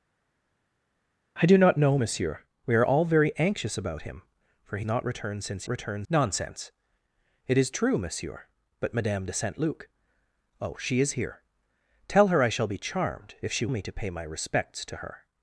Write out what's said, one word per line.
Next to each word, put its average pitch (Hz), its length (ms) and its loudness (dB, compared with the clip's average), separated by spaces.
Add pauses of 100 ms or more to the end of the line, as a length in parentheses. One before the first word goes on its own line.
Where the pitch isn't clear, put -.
(1400)
"I - 60 6
do 190 120 10
not 185 200 8
know, 143 220 4
monsieur. 101 460 -2 (220)
We 120 120 2
are 117 100 6
all 147 180 4
very 156 340 2
anxious 160 380 -2
about 90 260 -6
him, 65 200 -12 (400)
for - 160 -8
he 98 80 -6
not 110 200 -2
returned 104 380 -6
since 98 260 -8
returned." 104 400 -6
"Nonsense." 127 640 -2 (720)
"It 131 120 4
is - 120 2
true, 233 280 0
monsieur." 82 480 -8 (340)
"But - 140 -4
Madame 104 320 -2
de - 80 -8
Saint - 240 -4
Luc?" - 320 -4 (720)
"Oh, - 160 -8
she 127 220 0
is 143 120 0
here." - 300 -6 (680)
"Tell 202 200 6
her 170 140 4
I 120 60 4
shall 110 200 0
be 101 100 -4
charmed - 640 -6
if - 100 -4
she - 160 -2
me 120 140 -2
to - 100 -8
pay 101 180 -4
my 82 140 -8
respects - 600 -6
to - 120 -12
her." - 260 -12 (180)